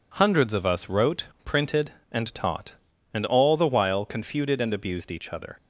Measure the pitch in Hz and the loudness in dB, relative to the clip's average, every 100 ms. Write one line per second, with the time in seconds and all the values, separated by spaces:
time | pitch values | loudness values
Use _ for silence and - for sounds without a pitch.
0 | _ - 202 175 117 107 90 87 - 98 | _ 2 4 4 4 2 2 0 0 2
1 | 123 170 - _ - 147 143 151 147 - | 2 0 -10 _ -2 -2 0 -2 -2 -10
2 | _ 117 117 - 92 78 - - _ _ | _ -6 -6 -4 -4 -4 -10 -20 _ _
3 | _ 110 107 127 139 156 165 123 98 95 | _ -6 2 4 4 4 2 2 2 0
4 | 104 117 104 147 143 135 117 101 98 90 | -4 -8 -6 -4 -2 -2 -2 -2 -4 -6
5 | - 82 - 82 - - | -6 -10 -10 -12 -12 -16